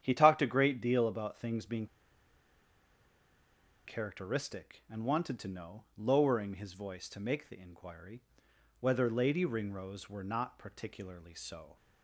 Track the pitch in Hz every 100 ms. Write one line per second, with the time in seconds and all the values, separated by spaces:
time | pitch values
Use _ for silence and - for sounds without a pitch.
0 | - 123 156 151 127 127 139 127 117 123
1 | 117 101 107 - 117 113 104 113 107 _
2 | _ _ _ _ _ _ _ _ _ _
3 | _ _ _ _ _ _ _ _ - -
4 | 107 - 95 135 - 95 80 - - 110
5 | 117 151 170 120 98 92 85 107 - -
6 | 107 139 147 117 101 95 101 92 101 90
7 | - 104 107 147 - 101 90 87 90 82
8 | 87 120 _ _ _ _ _ _ 127 127
9 | 120 113 131 160 175 113 101 98 95 98
10 | - 101 98 98 127 - 101 - 110 -
11 | 92 87 85 85 - 82 73 76 _ _